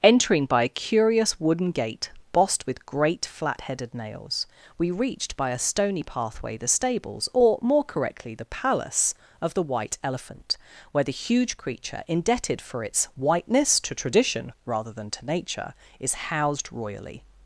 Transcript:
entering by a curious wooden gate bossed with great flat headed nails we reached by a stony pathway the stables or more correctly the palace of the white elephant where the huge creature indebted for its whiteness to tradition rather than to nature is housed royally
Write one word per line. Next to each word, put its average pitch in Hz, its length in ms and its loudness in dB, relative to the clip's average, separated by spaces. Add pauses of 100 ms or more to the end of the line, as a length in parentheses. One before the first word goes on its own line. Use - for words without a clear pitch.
entering 196 440 6
by 120 160 4
a 123 60 0
curious 220 680 2
wooden 170 300 2
gate 117 400 -4 (240)
bossed - 320 4
with - 220 -6
great 151 400 0
flat - 340 -4
headed 123 320 -8
nails 107 540 -8 (320)
we 170 100 2
reached 208 480 -4
by 131 140 0
a 127 80 -2
stony 202 420 0
pathway 113 560 -6
the - 100 -6
stables - 680 -2
or 240 280 6
more 285 220 4
correctly 127 500 -4
the 113 160 -12
palace - 640 0 (300)
of 165 100 -2
the 190 80 2
white 123 420 -4
elephant - 540 -6 (340)
where 143 120 2
the 135 80 0
huge 240 440 0
creature - 520 -8
indebted 170 540 0
for 117 220 -8
its - 320 -2
whiteness 175 680 2
to - 120 -8
tradition 127 600 0 (120)
rather 113 260 -4
than 107 200 -10
to - 120 -10
nature - 520 -4 (240)
is - 160 -2
housed 147 560 -2
royally 104 500 -8 (240)